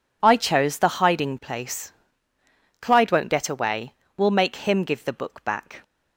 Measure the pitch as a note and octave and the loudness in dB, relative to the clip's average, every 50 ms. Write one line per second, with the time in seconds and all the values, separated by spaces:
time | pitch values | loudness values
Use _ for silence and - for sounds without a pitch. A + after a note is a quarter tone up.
0 | _ _ _ _ - A3 A#3+ A#3 - - E3 C#3 C#3 D3 D3 - - F3 - - | _ _ _ _ 4 4 4 4 2 0 2 2 2 0 0 0 0 0 0 2
1 | F#3 F3 F3 D#3 D3 C#3 C3+ B2+ - - B2+ A#2+ B2 B2 - - - - _ _ | 2 2 2 0 -4 -6 -6 -10 -10 -10 -10 -10 -8 -10 -10 -12 -12 -14 _ _
2 | _ _ _ _ _ _ _ _ _ _ _ _ _ _ _ _ - - A#3+ A#3+ | _ _ _ _ _ _ _ _ _ _ _ _ _ _ _ _ 0 4 4 4
3 | A#3 - F3+ D#3+ C#3 - D#3 D3 - - D3 B2+ A#2+ G#2+ G#2+ A2 A#2 - _ _ | 4 4 2 0 0 0 -2 -2 -2 -6 -6 -4 -2 -2 -2 -4 -8 -12 _ _
4 | _ _ _ - G3+ G#3 G3+ F#3+ F#3 F3+ - - - G#3 G3+ G3 F3+ D3 D3 - | _ _ _ 0 0 2 4 2 2 0 -2 -6 -2 0 0 0 0 -2 -4 -4
5 | - - A#2+ - - - _ - _ G#2+ G#2+ - _ _ - - _ _ _ _ | -4 -8 -8 -6 -10 -12 _ -8 _ -6 -6 -6 _ _ -20 -20 _ _ _ _
6 | _ _ _ | _ _ _